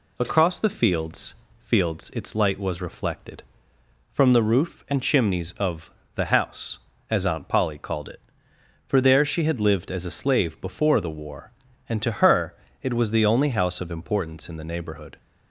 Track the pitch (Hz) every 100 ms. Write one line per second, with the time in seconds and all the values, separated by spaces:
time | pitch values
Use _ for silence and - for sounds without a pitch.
0 | _ _ 123 - 170 - 214 - 107 85
1 | 80 - - - _ _ _ 110 85 82
2 | - 120 - 107 101 92 98 85 90 -
3 | 87 80 - - - _ _ _ _ _
4 | _ - 131 123 110 120 170 - - 143
5 | - 139 110 90 85 - 98 82 - _
6 | _ - 90 123 92 - - - _ _
7 | _ 107 92 80 - 110 87 76 - 78
8 | 73 - _ _ _ _ _ _ _ 135
9 | 131 135 147 - 156 123 104 98 - 92
10 | 87 - 139 127 85 - 92 - 151 127
11 | 85 78 76 71 - _ _ _ _ 110
12 | 120 104 185 101 82 _ _ _ 135 120
13 | 110 110 107 120 143 113 90 - 85 82
14 | - 104 80 78 - 80 80 85 82 73
15 | 73 - _ _ _